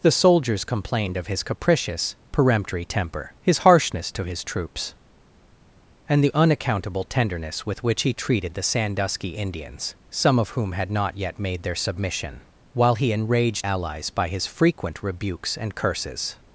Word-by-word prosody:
The 165 - +8
soldiers 150 - +5
complained 100 -2 -2
of 90 -1 -5
his 95 -4 -2
capricious, - - 0 0.2
peremptory 105 -10 +2
temper, 90 -5 -4
his 175 -5 +4
harshness 165 - +6
to 95 - -5
his 85 -2 -5
troops, - - -5 1.1
and 145 -1 +4
the 145 - +6
unaccountable 125 - +2
tenderness 90 -11 -2
with 100 -2 -5
which 115 -2 +1
he 135 -4 +2
treated 95 -10 -1
the 100 - -6
Sandusky 100 -4 0
Indians, 85 - -7 0.2
some 130 - +4
of 110 -4 +1
whom 105 -7 -3
had 95 +2 -3
not 100 -1 -1
yet 95 0 -6
made 90 -3 -4
their 90 - -3
submission; 95 +1 -3 0.3
while 120 -1 +5
he 125 -1 +1
enraged 110 -1 +1
allies 85 -6 -3
by - - -1
his 90 +1 -3
frequent 165 +1 +1
rebukes 95 -3 -4
and 105 -3 -7
curses. - - -3
100 Hz, 155 wpm, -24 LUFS, 90-120 Hz, 1.1 s, The